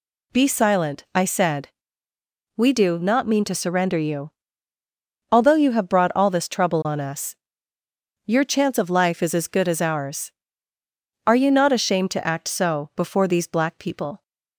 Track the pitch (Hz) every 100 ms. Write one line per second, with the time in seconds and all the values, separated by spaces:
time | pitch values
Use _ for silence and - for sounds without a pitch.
0 | _ _ _ 247 269 - 214 196 156 143
1 | _ 185 190 - 175 143 143 _ _ _
2 | _ _ _ _ _ - 247 240 185 170
3 | 180 247 214 214 202 180 180 180 185 175
4 | 151 147 151 _ _ _ _ _ _ _
5 | _ _ _ 233 240 311 285 226 180 185
6 | 180 - 202 180 - - 175 165 151 147
7 | 139 143 - - _ _ _ _ _ _
8 | _ _ - 240 285 - 269 240 175 180
9 | 180 170 170 175 - 190 175 165 165 156
10 | 139 143 - _ _ _ _ _ _ _
11 | _ _ - 240 277 269 285 240 - 190
12 | 185 - 165 165 - - 180 151 147 -
13 | 175 196 190 175 165 165 160 _ 180 -
14 | 147 196 _ _ _